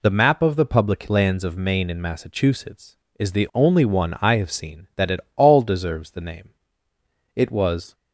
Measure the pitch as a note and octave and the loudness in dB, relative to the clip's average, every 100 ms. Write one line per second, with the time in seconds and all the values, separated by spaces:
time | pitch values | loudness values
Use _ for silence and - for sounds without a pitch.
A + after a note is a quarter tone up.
0 | G#2 G2+ B2 D3+ D#3+ D3+ D3+ A#2+ G#2 G2+ | 0 2 2 2 0 0 0 0 0 -4
1 | - G#2 G2 F#2 F#2 F2 F#2 F#2+ F2+ E2+ | -2 0 2 0 -4 -4 -2 -2 -2 -6
2 | E2+ D#2+ - - C3+ C3 - - - _ | -8 -8 -12 0 0 0 -8 -18 -20 _
3 | _ _ G2+ G2 G#2 B2 D3+ F3+ A#2+ F#2+ | _ _ -2 0 -2 2 4 4 2 2
4 | E2+ - G#2+ A2+ F2 - D#2+ D#2 F#2 - | -2 0 0 0 -2 -8 -12 -16 -16 -6
5 | F#2 F#2 _ - C#3+ D3 A2 F#2 F2+ D#2+ | -4 -4 _ 2 6 6 4 -2 -2 -6
6 | D#2 F2+ E2+ D#2+ - _ _ _ _ _ | -10 -12 -12 -14 -20 _ _ _ _ _
7 | _ _ _ - B2 G#2+ F#2 E2+ - _ | _ _ _ -4 -2 0 0 -2 -8 _
8 | _ | _